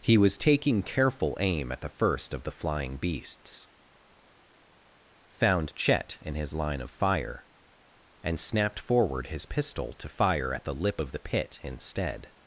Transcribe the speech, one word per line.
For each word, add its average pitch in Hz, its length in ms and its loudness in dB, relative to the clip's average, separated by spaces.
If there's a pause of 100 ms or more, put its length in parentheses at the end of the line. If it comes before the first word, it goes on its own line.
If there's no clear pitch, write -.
He 180 140 8
was 101 200 6
taking 143 440 4
careful 131 580 0
aim 80 320 0
at 64 100 -6
the 76 80 -6
first - 440 0
of 67 80 -6
the 71 100 -6
flying 71 460 -4
beasts, - 680 -4 (1600)
found 92 480 2
Chet - 460 0
in 76 140 -6
his 76 180 -4
line 76 260 -2
of 62 100 -8
fire, 85 560 -2 (760)
and 85 160 0
snapped 107 400 0
forward 85 480 0
his 78 180 -2
pistol 69 460 -4
to - 160 -14
fire 76 460 0
at 64 100 -8
the 71 100 -4
lip 85 280 -2
of 71 120 -4
the - 80 -8
pit - 440 -4
instead. 65 720 -6 (140)